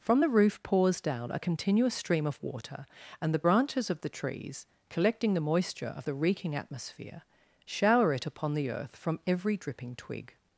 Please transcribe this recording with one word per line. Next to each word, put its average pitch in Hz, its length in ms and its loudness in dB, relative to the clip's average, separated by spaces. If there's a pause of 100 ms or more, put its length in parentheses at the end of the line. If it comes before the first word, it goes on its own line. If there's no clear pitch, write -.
From 254 220 4
the 320 80 4
roof 208 340 4
pours 185 380 2
down 120 280 -4
a - 120 -4
continuous 208 520 2
stream 156 320 0
of 147 160 -4
water, 135 440 -10 (360)
and 160 140 0
the 156 100 -2
branches 233 460 2
of 160 140 -4
the - 80 -4
trees - 560 -8 (240)
collecting 208 420 2
the 170 80 2
moisture 156 540 -2
of 139 120 -10
the 143 120 -4
reeking 160 400 0
atmosphere, - 680 -10 (420)
shower 214 480 4
it 131 140 -2
upon 147 300 -4
the 139 160 -2
earth - 240 -8
from - 320 -4
every 185 280 0
dripping 123 380 -10
twig. - 400 -12 (240)